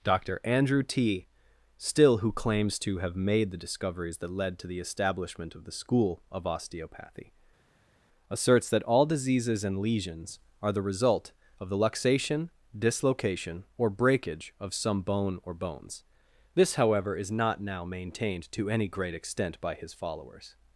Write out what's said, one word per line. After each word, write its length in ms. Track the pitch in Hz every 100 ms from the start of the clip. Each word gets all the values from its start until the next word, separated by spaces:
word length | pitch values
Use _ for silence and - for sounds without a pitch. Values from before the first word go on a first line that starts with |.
Doctor 360 | - 95 - 95
Andrew 380 | 113 123 139 139
T. 460 | 131 - 117 95 - _ _ _ _ _
Still, 400 | - - 147 113
who 140 | 110
claims 480 | - 120 107 104 -
to 180 | - 92
have 160 | 90
made 360 | 90 95 110 104
the 60 | 90
discoveries 600 | 90 - 95 87 85 85
that 140 | 87
led 260 | 95 95 87
to 80 | 90
the 120 | 90
establishment 760 | 85 - 98 92 87 - 82
of 100 | -
the 80 | 78
school 500 | - - 123 104 85 _
of 160 | 95 85
Osteopathy, 880 | 80 - 85 80 - - - - _ _ _ _ _ _ _ _ _ _
asserts 360 | 104 - 123 -
that 120 | 110
all 220 | - 120
diseases 580 | 151 156 131 127 117 107
and 160 | 98 95
lesions 600 | 107 113 92 82 82 - _ _
are 100 | 104
the 80 | 101
result 500 | 98 95 123 98 - _ _ _
of 100 | 92
the 80 | 98
luxation, 720 | 107 - 127 135 - 151 170 _ _ 107
dislocation, 880 | 113 - 135 127 107 92 - 85 - -
or 140 | 117
breakage 600 | 98 123 135 87 78 - _
of 140 | 98
some 300 | - 110 101
bone 360 | 92 101 98 90
or 100 | -
bones; 500 | 85 90 73 - - _ _ _ _ _
this, 200 | 180 185
however, 400 | - 117 104 98
is 160 | 90 95
not 300 | 110 113 95
now 240 | 101 95
maintained 680 | 87 92 90 - 110 90 -
to 200 | - 101
any 160 | 113 101
great 260 | - 90
extent 480 | 82 - - 90 -
by 140 | 85
his 180 | 78 82
followers. 640 | - 87 78 64 101 - _ _